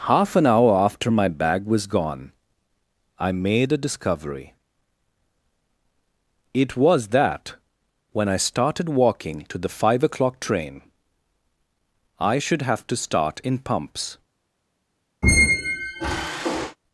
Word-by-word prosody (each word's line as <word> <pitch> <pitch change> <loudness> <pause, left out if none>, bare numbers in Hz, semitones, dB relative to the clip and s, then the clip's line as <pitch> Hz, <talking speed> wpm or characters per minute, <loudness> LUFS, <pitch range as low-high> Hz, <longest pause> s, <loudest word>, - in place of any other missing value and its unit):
Half 200 +1 +3
an 180 -5 +6
hour 115 -4 +6
after 105 +4 +1
my 105 -4 +3
bag 90 +3 -1
was 110 -2 +1
gone 80 -10 -4 0.9
I 90 - -1
made 105 +9 0
a 150 - +3
discovery. 75 - -5 2.0
It 130 -2 0
was 130 - +3
that, - - 0 0.6
when 105 -1 -1
I 95 -1 0
started 150 - 0
walking 115 - 0
to - - -8
the - - -5
five 115 +6 +1
o'clock 130 -4 0
train, 70 -4 -4 1.4
I 135 - +1
should 150 +1 -1
have 115 -5 -3
to - - -3
start 75 0 -2
in 130 0 -2
pumps... 130 +1 -6
110 Hz, 110 wpm, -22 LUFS, 90-130 Hz, 2.0 s, an